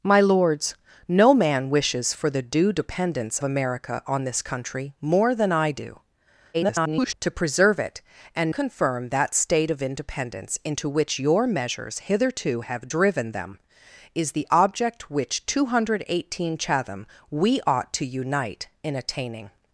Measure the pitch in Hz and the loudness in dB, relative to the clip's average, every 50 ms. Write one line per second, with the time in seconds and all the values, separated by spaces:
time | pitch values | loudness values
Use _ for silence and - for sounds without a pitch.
0 | - 196 202 202 202 196 190 185 180 165 151 147 - - - _ _ _ - - | 4 6 6 6 8 6 6 4 4 4 2 0 -2 -8 -8 _ _ _ -20 -18
1 | - - 175 185 214 254 285 247 180 151 143 131 131 135 143 147 139 - - 123 | -4 0 6 8 8 8 8 6 6 4 2 0 0 2 2 2 2 2 -2 -2
2 | 120 - - - - 151 135 135 123 120 - 156 180 208 190 160 139 - - - | -2 -2 -4 -2 -2 0 0 -2 -4 0 2 2 4 4 2 0 -4 -4 -4 -2
3 | 180 180 151 131 110 113 - - 143 139 139 139 135 127 123 120 - - 120 120 | -2 -2 -2 -2 -4 -4 -4 -4 -2 -2 -2 0 0 -2 -4 -4 -6 -8 -8 -8
4 | _ - 135 139 135 127 117 - - - 139 123 117 - - 131 135 143 - _ | _ -4 -4 -2 -2 -4 -4 -6 -6 -6 -8 -8 -8 -8 -8 -8 -10 -10 -12 _
5 | 143 151 170 190 214 240 254 220 214 190 170 160 156 151 139 120 110 113 113 - | -2 2 2 4 4 2 2 2 2 2 4 2 2 0 -2 -4 -10 -12 -14 -18
6 | _ _ _ _ _ _ _ _ _ _ - 165 180 208 220 175 165 156 156 - | _ _ _ _ _ _ _ _ _ _ -2 0 0 2 2 0 0 0 0 0
7 | 254 - - _ - 175 - - 180 151 - - 185 214 208 151 113 - _ - | -2 -2 -4 _ -4 -6 -2 -2 -4 -2 4 4 4 4 4 2 -4 -6 _ -16
8 | _ _ _ - - - _ 165 165 160 160 - 285 254 - - 175 135 127 123 | _ _ _ -20 -20 -10 _ -2 -2 -2 0 -2 -4 -6 -2 -2 0 0 0 -2
9 | 123 120 135 135 143 - - - - - 175 156 156 156 160 135 135 131 135 135 | -6 -2 0 0 0 0 0 -4 0 2 2 2 2 0 -2 -4 -4 -6 -6 -8
10 | 143 - - 151 131 120 101 101 101 - - - _ 156 147 - - 147 139 156 | -10 -8 -6 -6 -6 -6 -8 -10 -8 -8 -10 -8 _ -6 -4 -4 -4 -2 0 0
11 | 151 - - - 131 147 160 202 247 254 202 143 123 120 - - 117 110 - - | 0 0 -2 -2 2 4 4 4 4 2 0 -2 -2 -4 -6 -8 -8 -10 -12 -12
12 | - - 196 208 247 262 - - - 165 120 117 113 - 123 117 123 127 156 160 | -2 -2 0 2 2 0 -2 -2 -2 -2 -2 -2 -4 -6 -8 -8 -8 -6 0 2
13 | 185 202 175 147 117 113 104 101 87 92 101 _ _ _ _ _ - - - - | 2 2 2 0 -4 -4 -6 -8 -8 -8 -12 _ _ _ _ _ -20 -20 -20 -20
14 | - - _ 165 165 143 - 151 143 _ 147 165 185 202 - - 233 233 - _ | -20 -6 _ -4 -4 -2 -2 -4 0 _ 4 4 4 4 2 -2 -4 -4 -4 _
15 | - - 147 143 123 _ - - _ - - 269 285 240 247 240 220 214 220 190 | -16 -4 -4 -4 -2 _ -6 -6 _ -4 0 0 0 2 2 0 0 0 -2 -4
16 | - - 175 175 - _ - - 175 165 160 156 - - 156 135 120 - 98 98 | -2 -2 -2 -2 -2 _ -6 -6 -4 -4 -4 -4 -2 -2 0 -2 -2 -4 -10 -12
17 | 101 - - - _ _ 151 151 180 226 262 262 - - 135 127 - _ - - | -14 -16 -20 -20 _ _ -2 0 2 2 2 2 2 2 0 0 0 _ -6 -6
18 | 147 127 127 131 131 131 143 143 131 107 - _ - _ _ _ - 156 143 131 | -6 -6 -6 -6 -4 -2 -2 -2 -4 -6 -8 _ -16 _ _ _ -8 -6 -6 -4
19 | - - - 147 127 120 113 110 104 101 _ _ _ _ | -6 -6 -8 -6 -8 -8 -10 -12 -14 -18 _ _ _ _